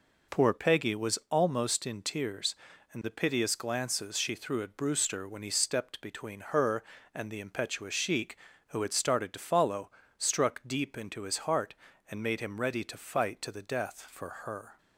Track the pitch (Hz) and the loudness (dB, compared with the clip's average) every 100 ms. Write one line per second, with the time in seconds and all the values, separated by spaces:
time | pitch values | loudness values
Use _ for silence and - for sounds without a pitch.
0 | _ _ _ - 127 - 165 160 123 107 | _ _ _ 6 6 6 4 6 4 0
1 | 113 - _ 156 175 123 120 - 127 107 | 0 -2 _ 4 4 2 0 0 -2 -6
2 | - 156 123 98 - - - - _ 120 | -4 -4 -4 -2 -4 -4 -18 -20 _ -6
3 | 110 - 160 131 110 - 117 120 127 - | -6 -2 2 2 2 0 -2 -2 0 -4
4 | 101 107 - 110 - 127 101 - 143 147 | -2 -2 -2 -4 -2 -2 -2 -2 0 2
5 | - 95 98 107 104 - - 127 - - | 0 -2 -6 -8 -2 2 2 2 -2 -12
6 | 104 - 117 101 95 156 123 110 - - | -10 -10 -10 -10 2 4 4 2 -4 -20
7 | - - 110 107 101 - 117 - 98 - | -12 -8 -6 -6 -6 -2 -2 -4 -4 -2
8 | - 147 - - - - _ 113 104 - | 2 0 0 -10 -18 -20 _ -2 0 2
9 | - 123 101 - - 170 139 101 98 - | 4 2 0 -8 2 4 4 0 -8 -18
10 | - _ - - 127 - 123 135 139 123 | -20 _ 0 4 2 2 -4 -2 -2 -6
11 | 107 - 98 - - 156 104 - - _ | -8 -8 -4 -4 2 0 0 -12 -20 _
12 | - 104 113 113 110 104 127 120 104 - | -10 -4 -2 0 -4 -2 0 0 -6 -10
13 | - 139 107 - - 101 - 131 101 - | -4 0 0 -2 -10 -10 -4 -4 -4 -8
14 | - - 90 - - 104 113 - _ | -18 -10 -10 -8 -8 -8 -10 -20 _